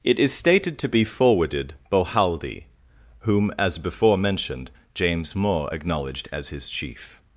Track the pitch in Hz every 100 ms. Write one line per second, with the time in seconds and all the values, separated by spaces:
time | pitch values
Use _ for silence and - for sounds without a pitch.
0 | 127 123 135 - 170 190 190 151 139 113
1 | 110 - 127 98 78 71 69 - _ 98
2 | 92 117 92 82 69 50 - _ _ _
3 | - - 113 101 104 - 95 82 87 -
4 | 110 98 101 95 - 64 64 - _ -
5 | 90 85 80 98 101 85 71 80 82 78
6 | 67 65 - 73 73 71 - - 69 -
7 | - - _